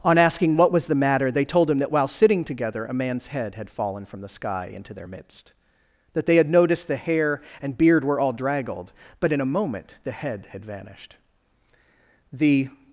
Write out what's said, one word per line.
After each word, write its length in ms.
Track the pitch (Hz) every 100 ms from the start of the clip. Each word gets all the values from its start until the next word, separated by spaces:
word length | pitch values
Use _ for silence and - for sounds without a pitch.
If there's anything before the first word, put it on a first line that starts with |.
On 140 | 175 170
asking 400 | 170 - 165 156
what 140 | 175
was 160 | 175 -
the 80 |
matter, 360 | 143 139 135 131
they 140 | 131
told 240 | 143 175 156
him 100 | 139
that 120 | 139
while 160 | 147 139
sitting 360 | - 220 196
together 420 | - 131 113 110
a 80 | 117
man's 340 | 127 127 123 -
head 280 | 143 110
had 140 | 98 104
fallen 360 | - 104 98
from 160 | 98 98
the 80 | 98
sky 420 | - 107 95 92
into 220 | 98 98
their 120 | 98
midst; 460 | 90 92 - - _ _ _ _ _ _ _
that 120 | 160
they 120 | 156 170
had 120 | 151
noticed 380 | 175 170 170 -
the 80 |
hair 460 | 135 - 160 151 143 - -
and 160 | 139 120
beard 280 | 160 165
were 160 | 139 143
all 100 | 135
draggled, 600 | 117 131 143 113 92 90 _ - _
but 140 | 170
in 80 | 143
a 140 | 131
moment 420 | 165 196 98 - -
the 80 | 135
head 340 | 117 147 104 -
had 120 | 98
vanished. 520 | 104 101 101 98 - - _ _ _ _ _ _ _ _ _ _ _
The 380 | 127 151 139 135 - _